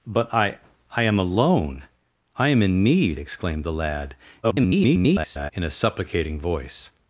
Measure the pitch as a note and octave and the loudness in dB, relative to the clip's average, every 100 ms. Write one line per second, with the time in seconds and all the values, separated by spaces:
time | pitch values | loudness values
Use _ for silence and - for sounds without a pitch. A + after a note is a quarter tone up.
0 | - G#2 A2+ A2+ G2+ - _ _ _ - | -2 -2 0 0 0 -2 _ _ _ -2
1 | A2+ G#2 F2+ F#2+ D3 E3 D2+ C2+ - _ | 2 2 2 2 4 2 0 -8 -18 _
2 | _ _ _ - C3+ C3 G2 F#2 G#2+ F3+ | _ _ _ -2 2 4 4 4 4 2
3 | A#2 D2 D2 - F2+ D#2 D#2+ D#2+ D#2 D2 | 0 -2 -8 -6 -4 -4 -4 -4 -4 -4
4 | C#2+ - - - A2+ G#2+ F#2 G3+ C3 D3+ | -8 -14 -20 -4 -2 2 2 4 4 4
5 | F#2+ F#3+ D#2 - C#2+ - E2 - A2+ - | 2 2 -2 -6 -8 -4 -4 0 -2 -2
6 | F2+ F2 D#2 D2+ E2+ D#2+ C2+ - - _ | -4 -2 -2 -4 -4 -4 -6 -12 -12 _